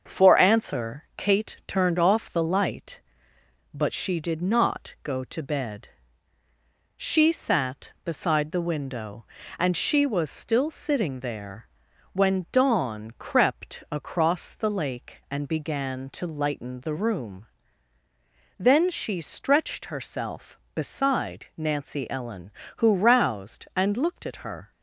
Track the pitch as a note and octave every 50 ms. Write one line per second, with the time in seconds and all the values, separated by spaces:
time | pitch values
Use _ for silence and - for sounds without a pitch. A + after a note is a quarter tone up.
0 | _ - - - F#3+ F#3+ - - F3+ F#3+ A3 A3+ - - - B2+ A2+ A2+ A#2 D3
1 | _ _ _ - - G#3 G3 G#3 G#3+ - - - _ - - G3 F#3 F3+ E3+ F3
2 | E3+ F#3 G#3 A3+ - - - E3+ E3 D#3+ F3+ G3 G3 B2+ A2+ - _ - - -
3 | _ _ _ _ _ _ _ _ _ _ _ _ _ _ - C#3+ D3+ C3 - -
4 | - - F3+ E3 D#3 E3+ E3 D#3+ F3 F#3+ A3+ A#3+ G3+ A2+ - - _ - - _
5 | _ - C3 C3 C3 _ - E3 C#3+ - D3 C#3+ B2+ A2+ G#2 G#2 - - _ _
6 | _ _ _ _ _ _ _ _ _ _ _ _ _ _ _ _ _ _ _ _
7 | - - - D#4 D4+ D#4+ E4 - - - G3+ D3+ C3 B2+ C3+ _ - - _ _
8 | _ F3 D#3+ - - F#3 D#3 D3+ D3 D3+ D#3+ F3+ E3+ E3+ D#3+ D3 C#3 C3+ C3 A#2
9 | A2 G#2+ G#2 A#2 - _ - - - - - - - F#3 F3 - - - - D4
10 | C#4+ C#4 A3+ F3+ D#3+ - - - - - A3+ A#3 C#4+ D#4 - - - - D4 B3+
11 | G3+ D3 C3 B2+ A#2+ B2 A2+ G#2+ G2+ G2 G2 A2 - _ _ _ _ _ _ _
12 | _ _ _ F#3+ G3 F#3+ G3 F#3 E3+ _ - B3+ C4+ C#4 A#3+ F3+ C#3 A#2 G#2+ G#2+
13 | G#2+ A2+ - _ - - - C4 G3+ C#3 - _ - _ - - - _ - -
14 | - - - F3+ D#3+ D#3+ F3+ E3 - - - _ - G#3+ G#3 G3+ D#3 C#3 B2+ A#2+
15 | _ - - - _ _ C#3 C#3+ D3 C3+ E3 D#3 C#3+ - D3 C#3+ C#3 C3 C3 B2+
16 | C3 C3+ - - F3+ E3+ D#3 D3 C#3+ D3 D3 - - B2+ B2+ B2+ - D#3+ D3+ D#3+
17 | G#3 A3+ A3 D#3 A#2+ G#2 F#2 F#2 A2+ _ _ _ _ _ _ _ _ _ _ _
18 | _ _ _ _ _ _ _ _ _ _ _ - F#3 A#3+ C4+ D#4 E4+ F#4 - -
19 | - - G3 F3 D#3+ - - - - - C#4 D#4+ - - - - - - D#3+ C3+
20 | - - - C3+ A#2 A2 F2 D#2 - - - _ _ _ _ D#3 D3 - - -
21 | C4+ C#4 B3+ E3+ A2+ F#2+ F2+ - - - _ - D#3 D#3 D3+ D3 C#3+ - - D3
22 | B2 - - C3 B2 A#2+ G#2 F#2 E2+ G2+ _ - - - - - A3+ A3+ G#3 F3+
23 | G3 A#3 B3 B3 F3+ C3 A2 G2+ F#2+ A2 - - - - _ F#3 F#3+ G3+ G3+ A#3
24 | C#4 F4 _ _ - C#3 - - - A2+ F#2 D#2 F#2+ _ _ _